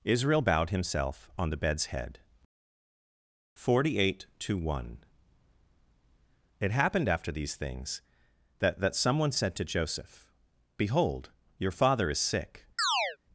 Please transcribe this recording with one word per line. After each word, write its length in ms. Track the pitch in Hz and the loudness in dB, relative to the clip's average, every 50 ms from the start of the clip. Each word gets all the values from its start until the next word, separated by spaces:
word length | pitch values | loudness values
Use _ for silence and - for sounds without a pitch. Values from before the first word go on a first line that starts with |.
| _ | _
Israel 380 | 101 113 120 131 143 156 156 | 0 0 2 2 2 2 2
bowed 300 | 123 95 82 80 82 82 | 4 4 4 4 2 2
himself 580 | 104 92 90 - - 80 69 67 67 - - - - | 0 -2 -2 -2 -2 -2 -2 -2 -4 -8 -18 -14 -4
on 140 | - 90 80 | -2 -2 -2
the 60 | 76 | 0
bed's 300 | 71 85 78 76 76 - | 0 0 0 0 0 -2
head. 320 | - - 65 60 62 64 - _ _ _ _ _ _ _ _ _ _ _ _ _ _ _ _ _ _ _ _ _ _ _ _ _ _ _ | -4 -4 -6 -6 -8 -12 -18 _ _ _ _ _ _ _ _ _ _ _ _ _ _ _ _ _ _ _ _ _ _ _ _ _ _ _
Forty 360 | - - - 123 123 143 160 | -4 2 2 4 4 4 2
eight 360 | 120 101 98 95 - - - - _ _ | 2 4 2 2 2 -2 -12 -20 _ _
to 180 | - - 104 | -4 -2 -2
one 400 | 92 80 78 73 65 60 58 58 58 - _ _ _ _ _ _ _ _ _ _ _ _ _ _ _ _ _ _ _ _ _ _ _ _ _ _ _ _ _ _ _ | -2 0 -2 -2 -2 -4 -8 -12 -16 -18 _ _ _ _ _ _ _ _ _ _ _ _ _ _ _ _ _ _ _ _ _ _ _ _ _ _ _ _ _ _ _
It 120 | 104 95 | -2 -2
happened 360 | 107 135 143 185 - 190 151 | 0 0 0 2 0 0 2
after 240 | 104 85 - - - | 2 0 0 -2 -6
these 240 | 73 78 73 71 - | -6 -4 -6 -6 -6
things, 460 | - 76 67 64 65 64 - - - _ _ _ _ _ _ _ _ _ _ _ _ | -6 -6 -6 -6 -8 -8 -10 -10 -12 _ _ _ _ _ _ _ _ _ _ _ _
that 200 | - 90 - - | 0 0 2 2
that 160 | 95 95 - | -2 0 0
someone 360 | - - 123 131 156 156 147 | 2 0 2 2 2 2 0
said 240 | 131 - 107 95 - | 0 0 -2 -2 -2
to 100 | - 90 | -4 -6
Joseph, 680 | - - 87 80 78 - - - - - - - _ _ _ _ _ _ _ _ _ _ | -2 0 -2 -2 -2 -4 -10 -10 -14 -20 -20 -20 _ _ _ _ _ _ _ _ _ _
"Behold, 540 | - 107 101 120 170 165 92 69 64 64 - _ _ _ _ _ _ | -2 -2 0 2 2 2 2 0 -4 -8 -14 _ _ _ _ _ _
your 100 | 92 95 | -2 -2
father 400 | 90 - 131 131 135 113 95 76 | 2 4 4 4 4 4 2 0
is 80 | 71 | 2
sick." 480 | - - - - 95 - - - - - - - - - - 906 - - - 156 _ _ _ | 0 0 0 0 -2 -4 -6 -16 -20 -20 -14 -8 -4 -2 0 0 0 -2 -4 -6 _ _ _